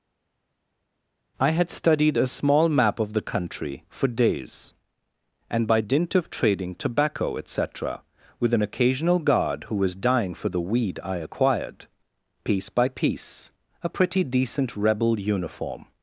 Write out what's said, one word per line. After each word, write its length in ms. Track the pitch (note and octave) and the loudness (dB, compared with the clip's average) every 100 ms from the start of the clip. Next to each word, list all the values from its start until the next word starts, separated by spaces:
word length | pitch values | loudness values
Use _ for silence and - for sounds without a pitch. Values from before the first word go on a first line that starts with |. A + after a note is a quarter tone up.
| _ _ _ _ _ _ _ _ _ _ _ _ _ _ | _ _ _ _ _ _ _ _ _ _ _ _ _ _
I 120 | D#3 | 0
had 200 | D#3+ E3+ | 2 -2
studied 460 | - E3 D3+ D3+ | 2 2 4 4
a 120 | B2+ B2+ | 4 0
small 420 | - C#3+ D3 E3 | 0 2 4 4
map 280 | C#3+ A2+ - | 4 2 2
of 140 | G#2+ | -2
the 100 | G#2+ | -2
country 640 | - G2 F2 - D2+ C#2 _ | -2 -4 -2 -4 -6 -6 _
for 180 | - C3+ | -4 -2
days, 680 | A#2 A#2 D#2 B1 - - _ _ _ _ _ _ _ _ | 2 2 0 -8 -12 -12 _ _ _ _ _ _ _ _
and 180 | A#2 A2+ | -2 2
by 140 | A2+ | 2
dint 340 | G#2 C#3 F3 | 2 0 2
of 160 | F#3 - | 0 0
trading 460 | - A2+ F#2+ F2+ F2+ | 0 0 2 -4 -4
tobacco, 640 | C3 A#2+ D3 - D2+ C2 | -2 0 -2 -2 -4 -4
et 100 | - | -4
cetera, 560 | - E2+ - D2 B1 _ _ - _ | -4 -4 -4 -6 -6 _ _ -20 _
with 140 | A#2 | 0
an 80 | A2+ | 2
occasional 560 | G#2 - B2+ C3 E3 F3+ | 0 2 0 2 0 2
guard 460 | D3+ A2+ D#2 C#2+ | 2 2 2 -4
who 120 | - G#2 | -4 0
was 200 | F#2+ F#2+ | 0 0
dying 400 | A#2+ B2+ F#2+ F#2 | 0 2 0 -4
for 140 | G2+ | -4
the 120 | F2 | -2
weed 380 | F2 A#2+ G#2+ D#2 | 0 0 0 -4
I 120 | F#2+ F#2 | -6 -6
acquired, 720 | D#2 - C3+ G#2+ A#1+ - - _ _ _ _ _ | -6 0 2 2 -4 -12 -20 _ _ _ _ _
piece 260 | - G2 - | -2 -2 0
by 180 | - B2+ | 0 0
piece, 640 | - C#3+ F2 - - - _ _ _ | 0 -2 -2 -8 -10 -14 _ _ _
a 80 | E3+ | -8
pretty 340 | - F3+ F#3+ | 0 0 2
decent 520 | D3 B2+ C3 - B2+ G#2 | 0 0 0 -2 -2 0
Rebel 420 | G#2+ G#2+ A#2 A2+ | 2 2 2 2
uniform. 680 | G2 G2+ F2 - C#2+ A#1+ - _ | 0 0 -2 -6 -8 -8 -14 _